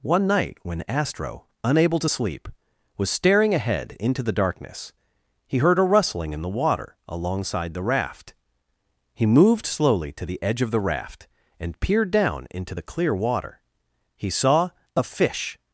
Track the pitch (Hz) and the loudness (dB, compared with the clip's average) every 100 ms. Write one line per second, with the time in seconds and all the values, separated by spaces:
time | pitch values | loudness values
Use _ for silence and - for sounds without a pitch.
0 | - 180 190 202 85 - 87 82 - 131 | 0 0 2 2 0 -6 -6 -6 -2 -2
1 | 147 - 65 57 _ _ 117 151 165 160 | -4 -6 -8 -8 _ _ 2 4 4 2
2 | 156 - 110 71 - - _ _ _ - | -2 -2 -2 -4 -12 -18 _ _ _ -4
3 | 98 - 180 202 214 175 110 87 60 - | -4 2 4 4 4 2 0 -2 -4 -4
4 | 117 131 117 101 95 - - - - _ | -2 0 -2 0 0 -2 -12 -14 -16 _
5 | _ _ _ _ _ 131 156 175 185 208 | _ _ _ _ _ 2 4 4 4 4
6 | - 87 80 76 87 104 151 101 - _ | 2 -4 -4 -4 -4 0 0 0 -4 _
7 | - 85 90 95 95 90 85 85 98 131 | -10 -4 -2 -2 -4 -4 -4 -4 -2 -2
8 | 73 - - _ _ _ _ _ _ _ | -4 -10 -20 _ _ _ _ _ _ _
9 | _ - 110 120 208 226 - - 147 101 | _ 0 4 8 6 4 -2 0 2 2
10 | 73 - 135 90 98 120 120 110 98 69 | -2 -8 -8 -4 -4 -2 0 0 0 -4
11 | - - - _ _ _ 85 - - 214 | -8 -18 -20 _ _ _ -8 -4 0 2
12 | 202 208 170 71 65 92 90 85 - - | 2 2 2 -2 -8 -8 -6 -8 -8 -4
13 | 170 95 113 113 - - _ _ _ _ | -2 0 0 -2 -4 -16 _ _ _ _
14 | _ _ 101 - 131 156 180 _ _ - | _ _ -6 0 4 4 2 _ _ -2
15 | - - 156 - - - _ | -2 0 0 0 -10 -12 _